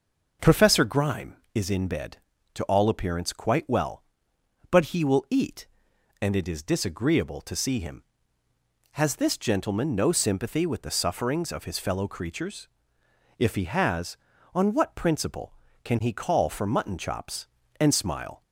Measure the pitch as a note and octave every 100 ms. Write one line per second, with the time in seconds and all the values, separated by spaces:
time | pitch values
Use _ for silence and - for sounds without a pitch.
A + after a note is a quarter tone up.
0 | _ _ _ _ - D#3 G#3+ - A#2+ C#3+
1 | D3 G2 C2+ - _ A2+ G2+ F#2+ F#2 D#2
2 | B1 - _ _ _ - - G2 G#2+ G#2+
3 | F#2 E2+ F2 - A2 C#3 - A2+ C#2+ A1
4 | _ _ _ _ _ _ _ F3+ D3+ F3+
5 | D3 C3+ - C4+ - - - _ _ _
6 | _ _ G2+ G2 F2 D#2 - E3 G2 D#2
7 | B2+ D#3 D2 D2 - F2+ - B2+ E2 C2+
8 | _ _ _ _ _ _ _ _ _ -
9 | D3+ - D4+ - - G2 G#2+ G2+ D3+ G2+
10 | B2 F3 - G2 A#2 D3+ E3+ A2+ - -
11 | F2+ - A#2+ D#3 E3+ - - - - F#2+
12 | G2 - E2+ - F3 - - _ _ _
13 | _ _ _ _ A#2 - F2 D3+ E3 E2+
14 | F2 - _ _ _ F3 G3+ B3 D#4+ -
15 | E3+ D#3 E2+ - - - _ _ - A#2+
16 | A#2+ - - D#3+ D#2 - G2+ D#3+ - F2
17 | - A1+ - - - _ _ _ D3+ -
18 | F2+ D2+ - - _